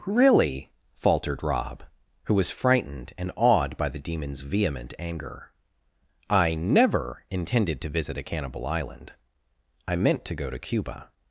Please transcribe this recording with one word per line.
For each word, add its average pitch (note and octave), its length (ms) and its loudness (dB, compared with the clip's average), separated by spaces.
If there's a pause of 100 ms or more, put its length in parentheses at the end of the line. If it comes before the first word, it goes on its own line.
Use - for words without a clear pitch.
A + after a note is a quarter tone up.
"Really," F#3+ 640 6 (240)
faltered D#2 480 2
Rob, B1+ 400 -2 (400)
who - 100 0
was G2 160 4
frightened E2+ 680 -2
and F#2 160 -4
awed E2+ 420 2
by D2+ 100 0
the C#2 120 -6
Demon's D2 420 -4
vehement C#2+ 560 -2
anger, E2+ 540 -10 (760)
"I F2 280 2
never F2 760 0
intended F2+ 520 0
to D#2 80 -4
visit D2+ 280 -2
a C#2 60 -8
cannibal C2 420 -6
island. D2 480 -6 (720)
I F2 100 -2
meant B2+ 280 0
to E2+ 100 -6
go D2+ 140 -6
to B1 80 -8
Cuba." C2+ 540 -6 (200)